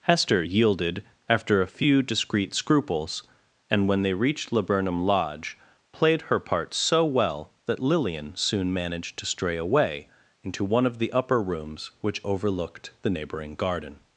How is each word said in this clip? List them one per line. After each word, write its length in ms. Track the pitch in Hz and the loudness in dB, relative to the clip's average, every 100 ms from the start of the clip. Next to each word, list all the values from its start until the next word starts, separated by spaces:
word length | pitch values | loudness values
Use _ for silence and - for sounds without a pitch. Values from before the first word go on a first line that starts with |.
Hester 380 | - 170 - 104 | 4 2 4 2
yielded, 640 | 82 98 113 90 87 92 - _ - | 4 4 4 4 -2 -4 -12 _ 0
after 320 | 113 - 101 | 0 4 2
a 80 | 92 | 2
few 340 | - 147 139 | 0 2 2
discreet 520 | 131 110 - 104 95 | 2 -4 0 -2 -2
scruples, 680 | - - 151 139 82 78 - - _ _ _ _ | -4 2 2 2 -4 -4 -10 -14 _ _ _ _
and 180 | 107 98 | 2 4
when 140 | 98 | 2
they 120 | 98 | 2
reached 360 | 92 127 151 - | 2 0 -2 -2
Laburnum 540 | 113 95 98 95 87 | -2 2 0 0 0
Lodge 540 | 92 98 80 76 78 - _ _ _ | 2 2 0 -6 -12 -16 _ _ _
played 300 | - 160 160 | 0 2 2
her 180 | - 107 | 0 -2
part 340 | - 90 78 | 0 -2 -2
so 300 | - - 165 | -4 0 2
well 480 | 160 127 98 76 78 _ - | 2 2 0 -2 -12 _ -4
that 140 | 113 | -2
Lillian 560 | 131 170 110 78 76 - | 0 2 0 -4 -8 -6
soon 360 | - 104 92 | -2 0 0
managed 460 | 92 87 85 - - | -2 -4 -6 -8 -10
to 80 | - | -8
stray 320 | - 90 82 | -4 -2 -2
away 500 | 85 139 107 73 - _ _ _ | 0 2 2 -2 -12 _ _ _
into 220 | 98 90 | -12 -6
one 220 | 98 117 127 | 0 2 2
of 120 | 117 | 0
the 140 | 113 | -2
upper 300 | 127 127 123 | -2 0 0
rooms 500 | 92 85 78 76 - _ | 0 -4 -6 -12 -14 _
which 220 | 104 - | -6 -4
overlooked 680 | 101 98 104 92 82 - - _ | -4 0 0 -2 -4 -10 -20 _
the 80 | 110 | -4
neighboring 460 | 87 76 78 76 76 | -2 -4 -8 -8 -4
garden. 420 | 95 85 73 73 _ | -2 -2 -6 -16 _